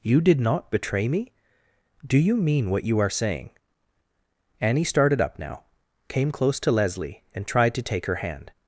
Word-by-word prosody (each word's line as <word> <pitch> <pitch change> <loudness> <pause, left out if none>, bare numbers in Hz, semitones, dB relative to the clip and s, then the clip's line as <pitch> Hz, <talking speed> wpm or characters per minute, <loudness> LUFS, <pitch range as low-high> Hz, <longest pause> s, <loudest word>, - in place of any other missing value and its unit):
"You 125 +8 +4
did 175 -4 +5
not 115 -2 -1
betray 100 +2 -1
me? 195 - -2 0.7
Do 135 -1 +3
you 185 +11 +4
mean 150 - +1
what 100 +1 -1
you 110 -1 0
are 100 -1 +2
saying?" 105 -3 -3 1.1
Annie 130 +10 +2
started 145 -4 +3
up - - -2
now, - - -11 0.4
came 135 +3 0
close 135 -1 0
to - - +1
Leslie, 100 -5 -2
and 100 +2 -8
tried 120 -1 +3
to 125 - -3
take - - -4
her - - -1
hand. - - -8
125 Hz, 180 wpm, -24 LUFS, 110-145 Hz, 1.1 s, did